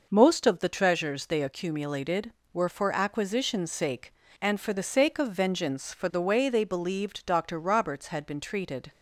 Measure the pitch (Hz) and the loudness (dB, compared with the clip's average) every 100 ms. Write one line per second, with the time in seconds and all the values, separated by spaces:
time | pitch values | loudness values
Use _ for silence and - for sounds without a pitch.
0 | _ 202 277 330 254 180 180 - 190 165 | _ 8 8 8 2 2 -2 2 2 2
1 | 156 139 - 156 139 - 175 151 147 143 | -2 -6 -2 -2 -2 -4 -6 -4 -4 -4
2 | 147 185 226 _ _ 175 175 - 196 - | -2 -4 -6 _ _ -2 -2 0 -2 0
3 | 202 - 196 233 269 208 165 - 156 127 | -2 -2 -2 -2 0 -2 -4 -2 -2 -4
4 | - _ _ - 202 208 - 196 180 262 | -10 _ _ -4 -2 -2 -2 -4 0 4
5 | 302 - 269 185 190 180 160 135 - - | 4 2 -4 0 0 0 -2 -4 -8 -6
6 | 185 175 180 220 269 240 208 180 175 190 | -4 0 2 2 2 0 0 -2 -2 -4
7 | 202 - - 170 - 165 170 220 170 139 | -6 -8 -2 -2 -2 -6 0 0 0 -8
8 | - 156 147 147 - 208 180 131 147 _ | -6 -8 -6 -8 -6 -6 -6 -8 -10 _